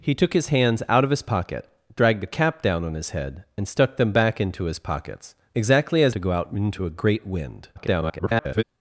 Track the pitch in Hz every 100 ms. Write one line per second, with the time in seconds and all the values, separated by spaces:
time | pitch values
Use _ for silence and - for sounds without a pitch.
0 | - 131 175 175 - 139 123 113 - 120
1 | 135 143 - 101 85 64 - _ _ -
2 | 117 107 95 - 160 - 107 85 85 78
3 | - 85 69 67 - - 98 - 131 -
4 | 117 107 110 - 95 - 87 78 - 73
5 | - - - _ _ 120 110 135 147 165
6 | 143 107 92 87 82 101 104 101 90 80
7 | 110 107 98 92 67 52 - - - 90
8 | 80 - 98 - 139 131 - _